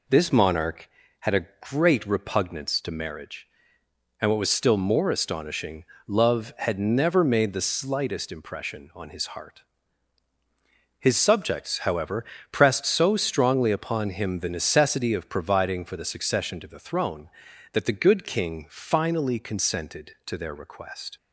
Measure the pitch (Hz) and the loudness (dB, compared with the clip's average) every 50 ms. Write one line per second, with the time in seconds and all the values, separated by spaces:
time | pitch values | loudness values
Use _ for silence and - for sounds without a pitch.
0 | _ _ 135 151 180 - 139 120 101 92 87 82 80 82 80 - - _ _ _ | _ _ 4 4 6 6 6 6 6 6 4 2 0 -2 -4 -6 -20 _ _ _
1 | _ _ _ _ - 107 101 95 82 - _ _ - - 131 147 165 175 151 107 | _ _ _ _ -2 2 2 2 0 -2 _ _ -14 -6 -2 2 4 4 4 4
2 | - 98 104 95 _ - - 107 95 87 85 78 71 - - - - - 82 80 | 2 0 -2 -2 _ 0 0 0 0 0 -6 -8 -6 -4 -4 -4 -4 -6 -6 -6
3 | 80 78 76 76 71 _ - - - _ _ _ _ _ _ _ _ _ _ _ | -6 -6 -8 -10 -14 _ -16 -18 -18 _ _ _ _ _ _ _ _ _ _ _
4 | _ _ _ _ 113 107 110 107 101 - - - - 131 110 98 95 98 123 143 | _ _ _ _ 0 0 2 2 0 0 -2 2 4 4 4 4 2 2 2 2
5 | 190 185 135 - - - 92 80 76 76 - - - 78 78 78 80 _ - - | 2 0 -2 -2 -4 -4 -4 -6 -6 -8 -8 -8 -8 -10 -10 -12 -16 _ -20 -20
6 | _ - 98 107 117 117 120 117 107 - - - - - 101 95 101 107 117 131 | _ -2 2 4 4 4 4 0 -2 -8 -10 -4 -4 -4 -2 0 0 2 2 2
7 | 147 175 170 185 170 139 120 113 110 104 90 95 - - - - 135 135 135 139 | 2 2 2 2 4 4 2 2 2 0 -2 -4 -4 -2 -4 -6 -4 -4 -4 -2
8 | 143 120 98 85 - - 92 80 - - 87 78 78 - - 76 71 - _ - | -2 -4 -4 -6 -8 -10 -12 -14 -12 -12 -12 -8 -8 -10 -10 -12 -18 -18 _ -16
9 | 80 78 73 73 - - - 78 78 78 _ - _ _ _ _ _ _ _ _ | -14 -14 -10 -10 -10 -10 -10 -14 -14 -14 _ -20 _ _ _ _ _ _ _ _
10 | _ _ _ _ _ _ _ _ _ _ _ _ _ _ _ _ _ _ _ _ | _ _ _ _ _ _ _ _ _ _ _ _ _ _ _ _ _ _ _ _
11 | - 135 117 - - - 220 220 170 - 87 73 - - - - - 98 90 85 | 2 2 4 4 4 4 4 4 2 -4 -4 -4 -4 -8 -8 -4 -2 -2 -2 -2
12 | 78 - 95 113 - - - - - _ - - 143 139 131 - - - - - | -2 -4 -4 -6 -6 -8 -20 -20 -20 _ 4 6 6 6 6 2 -4 -4 2 2
13 | 160 190 214 202 - - - 143 127 123 131 131 123 113 101 98 - - 117 110 | 2 2 4 0 -2 -2 2 2 4 4 4 4 4 2 2 0 -2 -4 -2 -2
14 | 107 101 90 95 107 95 92 87 85 87 87 85 - - - 151 151 135 - 139 | -2 -2 -2 -2 -2 -2 -2 -2 -4 -4 -4 -2 -2 2 4 4 4 4 0 -2
15 | 123 117 110 92 - _ - 98 82 87 98 95 95 92 95 90 87 - 95 80 | -2 -2 -2 -2 -4 _ -6 -6 0 2 2 2 2 0 -2 -4 -6 -8 -8 -8
16 | 80 - - 85 - - - 101 90 - 92 85 78 76 78 73 _ - - 180 | -8 -8 -8 -6 -4 -2 -2 -2 -2 -4 -8 -10 -12 -14 -18 -18 _ -4 -2 -2
17 | 170 101 78 73 80 - _ - - - - - - - - 110 - - 107 98 | -2 -2 -4 -8 -14 -20 _ -20 -20 -20 -20 -20 -20 -4 -4 -2 0 0 -4 4
18 | - 180 214 190 - - - 117 92 82 82 80 78 _ - - - - - 156 | 4 4 4 4 0 -4 -2 -2 -2 -2 -4 -8 -10 _ -18 -18 -2 2 2 2
19 | 160 165 170 165 143 131 123 113 _ - 113 98 - - - 90 78 78 - 78 | 2 2 0 0 0 0 -2 -2 _ -6 -4 -2 -2 -2 -2 -4 -6 -6 -10 -14
20 | 76 - - _ _ - 95 82 82 78 73 73 71 - - - - - - - | -14 -14 -20 _ _ -8 -8 -6 -6 -8 -8 -10 -14 -16 -16 -16 -16 -14 -14 -14
21 | - - - _ _ _ | -14 -14 -16 _ _ _